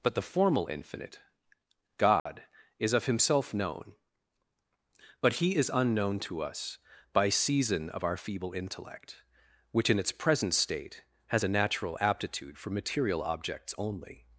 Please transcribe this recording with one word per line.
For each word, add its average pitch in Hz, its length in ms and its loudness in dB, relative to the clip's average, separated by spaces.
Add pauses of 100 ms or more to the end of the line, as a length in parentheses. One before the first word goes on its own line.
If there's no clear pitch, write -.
But 117 120 2
the 113 60 2
formal 165 460 2
infinite, - 520 -10 (760)
God, 101 460 4 (360)
is 110 140 2
of 120 120 2
Himself 131 480 2
known; 98 420 -4 (1300)
but 120 120 4
He 180 220 0
is 156 180 2
unknown 107 480 2
to 85 200 -6
us - 380 -8 (340)
by 101 160 4
season 110 600 0
of 92 140 -6
our 87 140 -2
feeble 92 360 -6
intellect, - 720 -10 (480)
which 113 180 2
in 104 100 6
its 95 120 -2
present 131 420 2
state - 500 -4 (240)
has 107 180 2
a 98 40 0
natural 101 520 0
aptitude 98 580 -2
for - 120 -10
material 98 520 -2
objects 80 560 -6
only. 101 480 -6 (120)